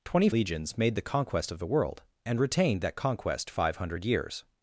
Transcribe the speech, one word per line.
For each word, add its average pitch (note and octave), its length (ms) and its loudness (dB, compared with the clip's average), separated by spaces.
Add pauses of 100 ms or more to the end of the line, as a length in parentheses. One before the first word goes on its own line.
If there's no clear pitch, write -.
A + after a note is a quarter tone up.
Twenty G3 280 4
legions E2+ 460 0
made A2+ 180 2
the G2 60 0
conquest - 500 -2
of E2 60 -8
the F2 80 -4
world, G#2+ 380 -2 (200)
and A#2+ 160 -2
retained C3+ 400 2
that E2+ 160 -2
conquest G2 540 -2
five D#2+ 260 0
hundred E2+ 300 -6
years. - 400 -2 (180)